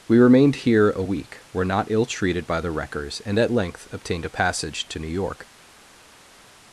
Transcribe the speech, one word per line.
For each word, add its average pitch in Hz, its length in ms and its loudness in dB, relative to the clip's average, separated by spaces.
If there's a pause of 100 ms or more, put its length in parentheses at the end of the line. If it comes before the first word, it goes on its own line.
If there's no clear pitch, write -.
We 113 100 6
remained 131 400 6
here 107 320 4
a 95 140 -4
week, 92 400 -6 (100)
were 92 140 -4
not 98 260 -2
ill 110 140 0
treated 87 420 -4
by 82 140 -4
the 85 100 -6
wreckers, 73 500 -8
and 101 160 -4
at 113 140 2
length 98 400 -4
obtained 90 340 -8
a - 60 -8
passage 87 580 -4
to - 120 -12
New 80 100 -10
York. 90 380 -8 (1200)